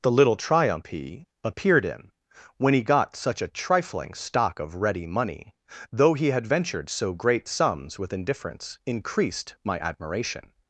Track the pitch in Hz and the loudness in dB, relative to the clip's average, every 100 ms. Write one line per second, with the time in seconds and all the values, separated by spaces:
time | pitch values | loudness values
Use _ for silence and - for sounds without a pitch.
0 | 127 120 135 107 - 160 139 80 - 85 | 4 6 6 4 2 2 4 0 -6 -10
1 | 67 101 - _ 113 - 196 160 95 58 | -10 -14 -20 _ -8 -2 4 4 4 -6
2 | - _ _ - - _ 135 135 113 143 | -16 _ _ -20 -20 _ 4 4 4 2
3 | - - 135 - 90 - - 180 - 95 | 2 -2 -4 -4 -6 -8 0 0 2 -8
4 | 65 - - 123 107 - 78 87 104 92 | -8 -12 -2 0 0 -2 -8 -2 0 0
5 | 85 95 120 - - _ _ - - 113 | -4 -2 -4 -6 -16 _ _ -20 -8 4
6 | 151 143 151 127 110 160 175 85 73 - | 6 6 2 0 0 -2 0 -6 -6 -4
7 | 101 87 113 120 - - 156 78 69 - | -4 0 0 0 -2 0 0 0 -10 -8
8 | 92 95 90 139 90 - - - - 120 | -6 -4 -4 -6 -8 -12 -16 -12 -6 -6
9 | - - 156 - - - 104 90 85 78 | -2 -2 -2 -4 -12 -8 -4 -4 -4 -6
10 | 78 95 - - - _ | -6 -4 -4 -8 -14 _